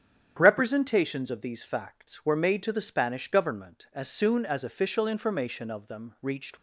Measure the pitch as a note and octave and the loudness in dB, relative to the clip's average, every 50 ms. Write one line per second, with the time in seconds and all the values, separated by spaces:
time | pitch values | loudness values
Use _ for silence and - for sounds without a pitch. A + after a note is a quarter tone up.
0 | _ _ _ _ _ _ _ - D#3+ G3 G#3 - C4 A3 C4+ C#4+ C4+ - - G3+ | _ _ _ _ _ _ _ 8 8 8 8 8 0 2 2 0 0 2 2 2
1 | E3 - - C3+ C3 B2 B2 G#2+ - B2 A#2 - - - - A#2 G2 F#2+ _ _ | 2 2 -2 -4 -4 -4 -6 -6 -6 -8 -8 -8 -6 -6 -6 -6 -6 -8 _ _
2 | - - - - _ D3+ D3+ D#3 E3 F#3 G3+ G3+ - A3+ G#3 A3 F3 - - D3+ | -12 -12 -12 -4 _ 0 2 2 2 2 2 0 -2 -2 -2 0 -2 0 0 0
3 | B2 A#2+ B2 C3 - - - G3 F3 D#3+ A#2 G2+ F#2+ F2+ F2 _ - _ _ C#3+ | 0 0 -2 -6 -4 2 2 2 2 2 -6 -6 -10 -14 -20 _ -20 _ _ -6
4 | C3+ - - - G#3+ G#3+ A#3 A#3+ A3+ E3 C#3+ C3+ C3 A#2 - - F#3+ F#3 - A#3 | -4 -4 0 2 2 2 2 0 0 -2 -2 -2 -4 -6 -2 -2 -2 0 0 0
5 | A3 A3 A3 G#3+ - A3+ G3+ D#3 B2 A#2+ - - A#2+ A2+ A2+ G#2 G#2 - A2+ G#2+ | 0 0 -2 -2 -2 -2 -2 0 -2 -4 -6 -8 -6 -8 -8 -8 -8 -12 -12 -12
6 | A2+ A#2+ - _ - C3+ C3+ C#3 - - - - | -12 -14 -14 _ -4 -4 -4 -4 -8 -12 -12 -12